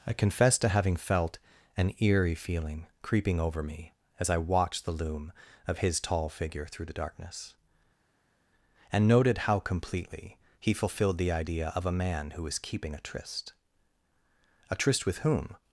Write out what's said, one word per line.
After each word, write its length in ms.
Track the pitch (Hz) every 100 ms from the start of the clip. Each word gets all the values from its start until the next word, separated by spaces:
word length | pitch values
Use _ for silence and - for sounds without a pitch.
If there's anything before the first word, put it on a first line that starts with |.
I 80 | -
confess 440 | - 104 - 127 -
to 100 | 117
having 260 | 101 95
felt 420 | 87 - 95 82 - _ _ _
an 180 | - 92 -
eerie 360 | 107 98 87
feeling 520 | 80 - 85 78 78 82 _
creeping 380 | - 110 98 87
over 240 | 82 80
me 300 | 76 78 85 _ _ _
as 100 | 87
I 80 | 85
watched 480 | 82 92 87 -
the 60 | -
loom 400 | 80 80 76 78 - - - -
of 120 | 87
his 200 | 92 80
tall 300 | - 85 78
figure 380 | - 80 73 73
through 200 | - 82
the 60 |
darkness, 640 | 80 76 - 85 - - _ _ _ _ _ _ _ _ _ _ _ _ _ _
and 160 | 101 107
noted 320 | 120 127 101
how 200 | - 101
completely 760 | - 90 - 92 - - - - _ _
he 140 | -
fulfilled 440 | 104 101 - 101 87
the 140 | 90
idea 420 | 82 82 82 80
of 100 | 90
a 60 | 90
man 400 | 90 92 80 73
who 120 | 87
was 160 | 78 -
keeping 360 | - 107 78
a 60 | 73
tryst. 520 | - - - - - _ _ _ _ _ _ _ _ _ _ _ _
A 40 |
tryst 300 | 95 - 131
with 140 | - -
whom? 360 | 156 117 - - _